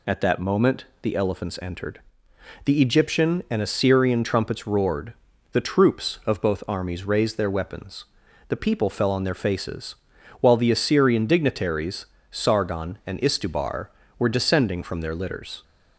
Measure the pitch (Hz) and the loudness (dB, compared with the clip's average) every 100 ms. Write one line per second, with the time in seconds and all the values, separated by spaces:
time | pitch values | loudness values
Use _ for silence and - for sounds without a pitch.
0 | - 95 98 85 92 101 123 - - _ | -4 0 0 0 0 2 2 0 -10 _
1 | 107 92 95 92 87 - 90 87 76 - | -4 -2 -2 -4 -8 -8 -10 -8 -10 -12
2 | - _ _ _ - - - 143 131 151 | -20 _ _ _ -20 -6 0 2 4 4
3 | 151 - 160 175 - 110 104 - 131 131 | 2 0 2 0 -2 -4 -2 2 4 6
4 | 131 120 113 117 107 117 110 101 95 73 | 4 2 2 0 0 -4 -2 0 0 -2
5 | 76 - _ _ _ - - - 185 - | -8 -18 _ _ _ -4 0 4 4 4
6 | - - - 104 107 101 - 98 90 87 | -10 -6 -4 0 0 -2 -4 -4 -4 -6
7 | 95 104 110 - 104 95 95 - 98 - | 0 2 2 0 -2 -2 -4 -10 -14 -18
8 | - _ _ _ _ 147 214 220 101 - | -20 _ _ _ _ -2 0 0 -2 2
9 | 101 98 95 90 104 95 - - - - | 0 0 -2 -2 -2 -2 -4 -10 -14 -18
10 | _ _ - - 123 120 117 110 - 147 | _ _ -20 2 4 6 4 2 2 4
11 | 131 117 110 175 151 - 92 78 82 - | 4 4 2 2 2 0 -4 -2 -4 -8
12 | - _ _ - - 107 90 82 82 - | -16 _ _ -4 2 2 0 -4 -6 -10
13 | - 92 143 - 92 73 69 - 98 _ | -10 -2 -2 -2 -4 -4 -4 -6 -10 _
14 | _ _ 120 120 - 160 113 87 - 87 | _ _ -2 0 2 2 2 -2 -4 -6
15 | 80 82 90 - - - _ _ _ | -6 -6 -6 -8 -12 -18 _ _ _